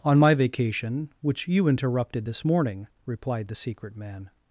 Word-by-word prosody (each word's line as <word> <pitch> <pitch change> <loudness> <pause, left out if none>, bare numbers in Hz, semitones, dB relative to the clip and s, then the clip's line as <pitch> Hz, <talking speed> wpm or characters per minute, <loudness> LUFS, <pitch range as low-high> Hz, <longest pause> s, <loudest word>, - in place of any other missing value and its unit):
"On 145 -2 +5
my 150 +1 +9
vacation, 125 +1 -1
which 145 +1 -2
you 185 0 +3
interrupted 125 -4 0
this 115 +7 -7
morning," 135 - 0 0.2
replied 115 -3 -6
the 110 - -8
Secret 105 -2 -8
man. 100 -2 -13
125 Hz, 160 wpm, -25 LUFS, 110-145 Hz, 0.2 s, my